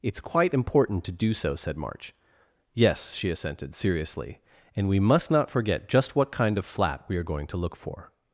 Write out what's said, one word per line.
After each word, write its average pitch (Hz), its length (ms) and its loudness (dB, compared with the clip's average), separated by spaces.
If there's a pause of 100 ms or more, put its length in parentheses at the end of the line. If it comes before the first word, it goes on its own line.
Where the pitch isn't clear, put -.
"It's - 180 -4
quite 170 360 0
important 127 520 2
to 92 80 -6
do 110 200 0
so," 76 220 -2
said 76 220 -6
March. 58 380 -10 (580)
"Yes," - 420 2
she 95 160 -2
assented, 76 440 -6
seriously, 78 640 -4 (340)
"and 101 140 0
we 98 100 4
must 120 320 4
not 151 200 2
forget 107 400 -2
just - 280 2
what 139 160 2
kind 107 260 2
of 95 60 -4
flat 80 420 -2
we 92 100 -2
are 87 60 -2
going 76 260 -4
to - 80 -6
look 87 200 -4
for. - 340 -14 (220)